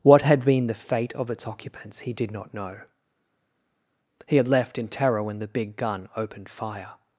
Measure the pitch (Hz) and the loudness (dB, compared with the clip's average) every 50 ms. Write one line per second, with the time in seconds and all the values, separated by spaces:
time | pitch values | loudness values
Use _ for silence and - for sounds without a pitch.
0 | - 139 143 143 131 147 151 135 123 139 135 131 123 113 110 - - - 127 117 | 10 10 8 10 8 6 4 6 6 2 4 4 2 0 -2 -4 -4 -4 -2 -2
1 | 120 120 - 131 127 120 117 - - 117 104 - - 131 - - - 107 - - | -2 -4 -4 -6 -4 -4 -6 -6 -8 -10 -10 -10 -14 -16 -16 -16 -18 -14 -14 -10
2 | - 127 113 - 117 104 104 101 92 - - 104 98 92 95 110 - _ _ _ | -8 -8 -2 -2 -4 -4 -4 -10 -10 -10 -10 -10 -10 -10 -12 -14 -20 _ _ _
3 | _ _ _ _ _ _ _ _ _ _ _ _ _ _ _ _ _ _ _ _ | _ _ _ _ _ _ _ _ _ _ _ _ _ _ _ _ _ _ _ _
4 | _ _ _ _ - - 151 139 123 123 135 131 120 - - 131 117 104 - - | _ _ _ _ -6 0 2 2 4 4 2 0 0 -2 -6 -10 -8 -8 -4 -2
5 | 139 131 117 104 104 107 104 104 107 107 _ 120 110 104 104 - 120 110 101 95 | 0 0 0 0 -2 -4 -6 -8 -10 -6 _ -6 -6 -6 -6 -6 -6 -6 -6 -6
6 | 92 - - 113 110 107 - 107 98 - - - 113 110 104 101 92 - - _ | -10 -10 -8 -8 -8 -8 -10 -16 -18 -18 -12 -10 -10 -10 -10 -12 -14 -16 -20 _
7 | _ _ _ | _ _ _